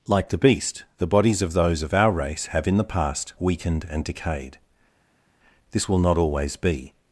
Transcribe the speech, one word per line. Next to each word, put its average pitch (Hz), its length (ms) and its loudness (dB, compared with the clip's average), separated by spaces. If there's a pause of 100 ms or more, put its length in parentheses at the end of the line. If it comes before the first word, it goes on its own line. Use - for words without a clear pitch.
"Like 101 240 0
the 95 80 -2
beast, - 480 2 (140)
the 90 80 -2
bodies 101 340 4
of 87 120 -2
those 85 300 2
of 76 100 -4
our 104 180 4
race 76 360 -6
have 80 200 -2
in 95 100 2
the 107 60 2
past 76 560 -4
weakened 85 500 -2
and 78 140 -4
decayed. 73 540 -8 (1120)
This - 160 -2
will 95 100 2
not 87 200 4
always 73 380 0
be. 69 380 -4 (180)